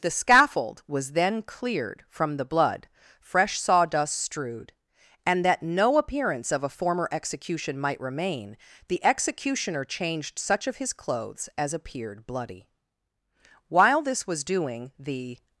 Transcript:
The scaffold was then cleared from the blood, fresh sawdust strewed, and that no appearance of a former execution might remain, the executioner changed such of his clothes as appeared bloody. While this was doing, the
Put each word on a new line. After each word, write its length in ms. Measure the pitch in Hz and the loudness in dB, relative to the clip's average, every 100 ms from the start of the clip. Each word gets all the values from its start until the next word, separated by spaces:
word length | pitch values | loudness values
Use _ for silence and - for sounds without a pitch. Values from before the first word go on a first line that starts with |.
The 100 | 175 | -2
scaffold 680 | - - 247 285 165 113 - - | -2 8 8 8 2 -4 -10 -4
was 240 | 143 135 | -4 0
then 320 | 151 180 - | 2 2 0
cleared 600 | - - 247 190 110 - _ | -8 -8 -4 -4 -4 -8 _
from 300 | - 156 143 | -4 -2 -2
the 80 | |
blood, 420 | 131 160 143 95 - _ _ _ | 0 4 4 2 -12 _ _ _
fresh 400 | - 180 202 - | 0 2 2 0
sawdust 580 | - 180 170 156 151 - | 4 4 6 2 -2 -4
strewed, 560 | - 156 127 117 - _ _ _ _ _ | -6 -6 -8 -8 -14 _ _ _ _ _
and 200 | - 180 | 0 2
that 160 | 180 170 | 2 2
no 380 | 165 175 226 302 | 0 2 4 4
appearance 520 | 294 277 247 131 117 | 2 -2 -2 -2 -2
of 120 | 143 | -2
a 60 | 139 | -4
former 380 | - 180 175 165 | -2 -2 0 -2
execution 680 | 151 - 143 - 165 - 135 | -4 -6 -8 -6 -4 -4 -4
might 200 | 139 139 | -4 -4
remain, 580 | 131 135 190 143 101 107 - - - | -6 -4 -4 -4 -10 -16 -20 -20 -6
the 160 | 180 | 2
executioner 760 | 214 277 - - 277 269 - 151 | 2 2 -2 -4 -4 -2 -4 -4
changed 560 | 135 - 170 160 143 - | -6 -4 -4 -4 -6 -8
such 260 | - 202 | -2 0
of 120 | - - | 0 -6
his 140 | 262 | -8
clothes 580 | - - 123 104 104 - | -6 -4 -4 -6 -10 -10
as 160 | - 147 | -4 -4
appeared 520 | 160 - 131 113 101 | -4 -10 -10 -8 -10
bloody. 440 | 113 127 120 92 _ _ _ _ _ _ _ _ _ _ _ | -8 -8 -8 -14 _ _ _ _ _ _ _ _ _ _ _
While 320 | 165 214 294 | 6 6 6
this 240 | 285 262 | 0 -4
was 180 | - 160 | -4 -6
doing, 480 | 143 190 147 117 127 - | -2 -2 -2 -6 -10 -12
the 400 | 139 131 123 120 _ _ | -8 -6 -8 -12 _ _